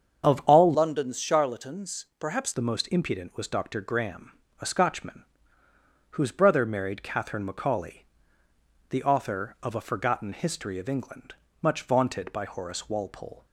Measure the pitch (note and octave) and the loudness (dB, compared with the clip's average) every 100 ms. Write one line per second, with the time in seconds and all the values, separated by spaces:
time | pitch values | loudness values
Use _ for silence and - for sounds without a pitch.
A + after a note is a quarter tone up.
0 | _ _ D3+ C3 - D3+ F3+ D3+ D#3+ D3 | _ _ 2 4 8 10 10 6 2 0
1 | B2+ A#2+ - D#3+ C#3 A2+ C3 F3 F#3+ - | -4 -6 2 2 2 -4 -12 -12 -10 -12
2 | - _ D#3 A3 C4 - A#2+ A2 - F3 | -14 _ -4 -4 -4 -2 -2 -2 0 0
3 | - F#2+ F2+ - G#2 G#2 - A2 F#2+ A#2 | 0 -4 -6 -10 -4 -4 -2 -8 -2 -2
4 | A2 - - _ _ _ - - F3+ - | -2 -8 -18 _ _ _ -4 2 0 0
5 | - - _ _ _ _ _ _ _ _ | -14 -16 _ _ _ _ _ _ _ _
6 | _ - C3 - G3 D#3+ A2+ G#2 F#2+ G2+ | _ -2 -2 6 6 6 0 -2 -4 -6
7 | - B2 - G#2+ G2 - C#3+ A2 E2 - | -4 -4 -4 -6 -6 -4 -2 -2 -4 -16
8 | _ _ _ _ _ _ _ _ _ C3 | _ _ _ _ _ _ _ _ _ -2
9 | C3+ C#3 - F#2+ G#2+ - B2+ A2 - G#2+ | 2 0 0 -6 -6 -8 -6 -6 -4 -2
10 | B2+ A#2+ G#2 - F3 - G#2 F#2 F#2+ C3+ | 0 -2 -4 -4 -4 -4 -6 -6 -4 -4
11 | - - - - _ _ D#3+ D3+ - B2+ | -4 -16 -18 -20 _ _ 0 0 2 2
12 | B2+ - F2+ G#2+ G2+ - F2 F2+ - G#2 | 2 -2 -6 -6 -6 -8 -8 -10 -6 -6
13 | F#2+ - - - _ | -6 -10 -16 -16 _